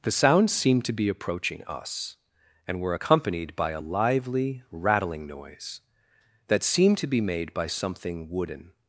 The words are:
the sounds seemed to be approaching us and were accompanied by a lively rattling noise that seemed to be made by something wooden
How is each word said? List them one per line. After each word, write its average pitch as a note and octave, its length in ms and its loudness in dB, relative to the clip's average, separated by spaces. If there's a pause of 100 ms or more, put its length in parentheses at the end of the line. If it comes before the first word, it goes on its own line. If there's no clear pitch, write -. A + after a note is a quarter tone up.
the A2 80 0
sounds E3+ 400 6
seemed B2+ 340 4
to A#2+ 80 -2
be G#2+ 160 0
approaching - 560 -4
us - 520 -10 (500)
and F2+ 140 -4
were F2+ 140 -2
accompanied F2 640 2
by E2 140 -2
a D#2 100 -6
lively B2+ 840 -2 (100)
rattling E2+ 540 0
noise C#2+ 560 -14 (680)
that - 160 2
seemed G3 320 6
to D#3 100 -4
be C3 140 2
made E2+ 320 -2
by E2+ 140 -2
something F2 640 -6
wooden E2 460 -6 (140)